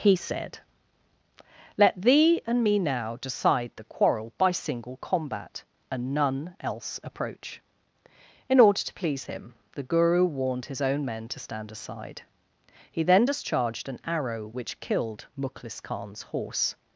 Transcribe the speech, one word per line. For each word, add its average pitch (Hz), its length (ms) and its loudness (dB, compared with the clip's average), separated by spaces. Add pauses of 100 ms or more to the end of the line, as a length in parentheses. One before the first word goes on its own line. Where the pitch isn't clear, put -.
He 196 140 6
said,' - 420 -8 (1200)
Let 196 240 6
thee 302 460 6
and 240 160 0
me 208 160 4
now 123 420 -2
decide 127 540 0
the 110 80 -14
quarrel 117 560 0
by 185 100 4
single 127 480 -6
combat, 131 640 -4 (300)
and 127 200 -4
none 143 480 -2
else - 440 -6
approach.' - 580 -8 (880)
In 262 100 8
order 208 220 8
to - 140 -8
please 147 300 -4
him - 280 -10 (220)
the 139 80 -6
Guru 170 400 4
warned 131 420 -2
his 131 140 -8
own 139 240 0
men 113 240 -4
to - 100 -10
stand 110 320 -8
aside. 110 520 -12 (680)
He 165 140 -2
then 214 220 6
discharged 139 680 0
an 123 160 -6
arrow 123 420 -2
which 113 340 -8
killed 117 440 -2 (100)
Mukhlis 131 460 -8
Khan's 107 480 -8
horse. - 460 -4 (200)